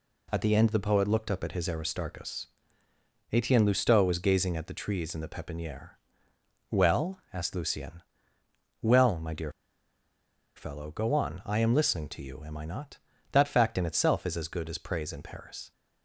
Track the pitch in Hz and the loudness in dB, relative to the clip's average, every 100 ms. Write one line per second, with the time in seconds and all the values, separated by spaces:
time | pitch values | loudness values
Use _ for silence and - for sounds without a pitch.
0 | _ _ - 101 110 107 110 107 101 104 | _ _ -4 0 2 4 4 4 2 2
1 | 101 110 - 95 82 90 85 80 80 - | 4 0 0 -4 -2 -4 -4 -4 -4 -4
2 | 80 - - - - _ _ _ _ _ | -6 -8 -12 -12 -14 _ _ _ _ _
3 | _ _ _ 117 - 123 104 98 - 110 | _ _ _ 0 4 4 4 2 4 4
4 | 92 87 98 95 92 82 80 82 - 98 | 4 2 2 2 2 -2 -4 -8 -4 -2
5 | 80 82 80 - - 82 82 69 76 _ | -2 -6 -6 -8 -8 -6 -6 -8 -14 _
6 | _ _ _ _ _ _ _ 104 87 98 | _ _ _ _ _ _ _ 4 4 4
7 | 175 190 _ 92 - 92 80 - 69 85 | 0 -6 _ -8 -4 -4 -4 -6 -8 -12
8 | _ _ _ _ _ _ _ _ 110 123 | _ _ _ _ _ _ _ _ 4 6
9 | 127 85 80 80 78 - _ _ _ _ | 6 2 -4 -4 -6 -8 _ _ _ _
10 | _ _ _ _ _ - 78 73 76 78 | _ _ _ _ _ -12 -10 -8 -8 -4
11 | 113 143 90 82 - 107 113 127 - 80 | -2 0 -2 -6 -4 0 4 4 2 -2
12 | 76 - 67 67 76 76 78 95 147 - | -6 -8 -10 -8 -8 -6 -6 -8 -10 -18
13 | _ _ _ 139 143 127 113 - 87 - | _ _ _ 2 4 4 2 2 0 2
14 | 165 117 87 82 78 87 80 78 - 87 | 2 2 -2 -4 -4 -4 -4 -8 -4 -4
15 | 78 76 - - - - - _ _ _ | -4 -8 -10 -14 -12 -16 -16 _ _ _